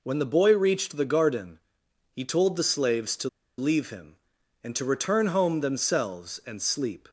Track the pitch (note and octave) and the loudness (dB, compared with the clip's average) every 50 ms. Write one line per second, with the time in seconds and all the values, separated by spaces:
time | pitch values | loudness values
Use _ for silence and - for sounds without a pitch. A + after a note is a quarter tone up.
0 | _ C3 C3+ D3+ C#3+ B2 B2+ E3 G3 G#3+ G#3+ G3+ F#3+ F#3+ F#3+ F#3+ - - - D3 | _ -4 -2 -2 -2 2 4 6 6 6 6 6 6 2 2 0 -2 -8 -4 -4
1 | C#3+ B2 D3 D#3+ D#3+ D3+ C3 A2 F#2 F2 E2+ - _ _ _ _ _ _ _ _ | -2 0 2 2 2 2 2 -2 -8 -10 -18 -20 _ _ _ _ _ _ _ _
2 | _ _ _ B2+ C3 C3 - E3+ F#3 F#3+ F3 E3+ D#3 - - D3 C3+ B2 A#2 A#2 | _ _ _ -10 -8 -2 2 2 2 2 2 0 -2 -2 0 0 2 2 2 0
3 | A2+ G#2 - - - C3 _ _ _ _ _ - C3 D3 D#3+ D#3 A#2+ - A#2 F#2 | 0 -4 -6 -6 -6 -8 _ _ _ _ _ -4 0 0 0 0 0 -4 -14 -16
4 | D#2 D2+ D2+ _ _ _ _ _ _ _ _ _ - A#2+ A#2 - C3+ B2+ C3+ C3 | -16 -20 -20 _ _ _ _ _ _ _ _ _ -12 -8 -6 -4 0 0 0 0
5 | - - G3+ A3 A3 G3 E3+ F#3+ F#3 E3+ E3 D#3 C#3+ C#3 C3+ B2 - - F3 D3+ | 0 0 2 2 2 2 2 2 2 2 2 0 0 -2 -2 -2 -2 0 0 0
6 | A#2+ G2+ F#2 F2 F2 E2+ - - _ B2 A2 G2+ - - - D3 C#3 A#2 F#2 - | 0 -2 -6 -12 -12 -14 -14 -14 _ -12 -10 -6 -6 -6 -4 -2 -4 -4 -4 -8
7 | _ - | _ -20